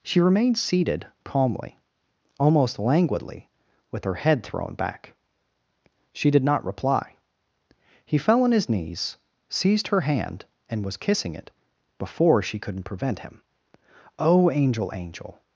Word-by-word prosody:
She 180 Hz, -, +2 dB
remained 205 Hz, +7 st, +4 dB
seated 180 Hz, -6 st, 0 dB, 0.2 s
calmly, 130 Hz, -5 st, -2 dB, 0.6 s
almost 140 Hz, -5 st, +3 dB
languidly, 150 Hz, -, 0 dB, 0.4 s
with -, -, -7 dB
her 95 Hz, -2 st, -3 dB
head 150 Hz, -, +2 dB
thrown -, -, -7 dB
back. -, -, -7 dB, 1.0 s
She 145 Hz, -, +2 dB
did 145 Hz, -2 st, +5 dB
not 145 Hz, +1 st, +1 dB
reply. 100 Hz, +9 st, -2 dB, 0.9 s
He 150 Hz, -, +1 dB
fell 220 Hz, -, +4 dB
on 245 Hz, -, +4 dB
his 215 Hz, -, +2 dB
knees, 85 Hz, -6 st, -3 dB, 0.3 s
seized 200 Hz, +1 st, +2 dB
her 195 Hz, -2 st, +2 dB
hand 145 Hz, -3 st, -3 dB, 0.2 s
and 110 Hz, -2 st, -4 dB
was 95 Hz, -1 st, -6 dB
kissing 145 Hz, -, -1 dB
it -, -, -15 dB, 0.5 s
before -, -, +3 dB
she 105 Hz, -, -5 dB
couldn't 95 Hz, -2 st, -8 dB
prevent 95 Hz, +1 st, -5 dB
him: -, -, -16 dB, 0.8 s
"Oh, 175 Hz, +3 st, +5 dB
angel, 135 Hz, -7 st, 0 dB
angel. 90 Hz, -3 st, -12 dB
145 Hz, 135 wpm, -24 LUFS, -, 1.0 s, did